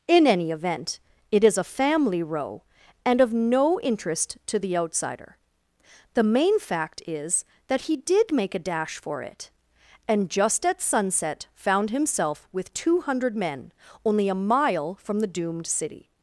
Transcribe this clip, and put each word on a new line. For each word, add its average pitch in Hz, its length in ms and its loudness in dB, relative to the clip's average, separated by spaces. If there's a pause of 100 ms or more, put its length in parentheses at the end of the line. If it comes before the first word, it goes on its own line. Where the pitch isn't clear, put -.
In 330 200 8
any 175 240 2
event, 160 480 -4 (320)
it 208 120 4
is 214 140 6
a 185 60 -2
family 269 600 0
row 147 400 -6 (420)
and 247 160 4
of 226 120 4
no 247 480 2
interest - 560 -4 (100)
to 214 120 -2
the 185 180 -2
outsider. 160 600 -6 (760)
The 240 100 2
main 294 360 4
fact 160 480 -6
is 147 380 -4 (220)
that 262 140 0
he 311 160 -2
did 392 360 2
make 214 240 0
a 190 40 -4
dash 160 380 -6
for 147 240 -8
it, - 300 -16 (560)
and 208 220 2
just 208 360 0
at 359 160 0
sunset 190 720 -2
found 202 380 0
himself 208 600 -2
with 185 220 -8
two 339 280 2
hundred 254 360 -2
men 156 340 -6 (320)
only 208 240 2
a 190 80 0
mile 196 600 0
from 208 240 -4
the 214 80 0
"Doomed 165 400 -6
City." - 420 -8 (140)